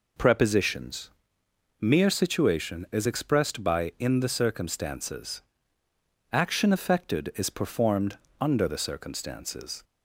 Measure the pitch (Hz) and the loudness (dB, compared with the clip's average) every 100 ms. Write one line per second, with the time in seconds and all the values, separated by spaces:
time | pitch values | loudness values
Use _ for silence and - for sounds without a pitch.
0 | _ - 127 113 117 104 - 69 62 - | _ 2 4 6 4 4 0 -4 -10 -14
1 | - _ _ _ _ _ _ _ 107 151 | -16 _ _ _ _ _ _ _ 2 4
2 | 196 - 180 - 127 80 - 85 92 107 | 4 2 0 2 2 2 -4 -10 -6 -2
3 | 110 - - 147 147 - 95 85 85 _ | -2 -4 0 0 0 -2 0 0 -2 _
4 | 123 127 127 - 117 - 87 - 76 65 | 0 2 0 0 0 0 -6 -4 -6 -6
5 | - 64 - - _ _ _ _ _ _ | -8 -10 -10 -12 _ _ _ _ _ _
6 | _ _ _ 127 175 - 208 190 - 175 | _ _ _ -2 0 2 4 4 2 0
7 | - 80 76 - 98 - 101 - 113 101 | 2 -4 -2 -4 -4 -4 -6 2 2 2
8 | 98 - _ _ 147 127 85 76 - 71 | 0 -4 _ _ 0 2 2 0 -6 -6
9 | - 67 - 58 - - - - _ _ | -8 -8 -8 -10 -10 -10 -10 -12 _ _